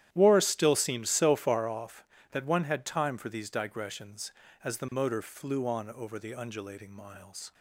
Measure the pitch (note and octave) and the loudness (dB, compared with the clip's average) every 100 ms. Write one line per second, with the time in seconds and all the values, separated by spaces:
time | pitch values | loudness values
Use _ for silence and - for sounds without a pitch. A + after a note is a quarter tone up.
0 | _ E3+ G3+ G3+ - - D#3 C#3 - B2 | _ 8 10 10 6 4 4 4 2 -4
1 | A2 - D#3+ C#3+ - A2+ A2+ A2+ A#2 - | -2 4 4 4 4 2 0 -6 -10 -16
2 | _ - _ C#3 C3+ E3+ D3+ C#3 - E3 | _ -20 _ -8 0 0 0 -4 -2 -2
3 | D3 A#2+ A#2 A2 G#2 A#2 G#2+ A2+ G#2 - | -2 -4 -8 -8 -6 -6 -6 -8 -8 -10
4 | G2+ G#2 - _ - - C3 A#2+ C3 B2+ | -14 -12 -14 _ -20 -10 -8 -6 -6 -2
5 | C3+ A2+ - - C#3+ C#3 B2 A#2 G#2+ A#2 | 0 -2 -6 -14 -6 -4 -2 -4 -6 -12
6 | A2 A2 G#2+ B2 A#2+ G#2+ G2 G2 G2+ G2+ | -10 -10 -10 -10 -10 -10 -10 -14 -16 -18
7 | G2+ G2 F#2+ - - _ | -18 -18 -16 -16 -16 _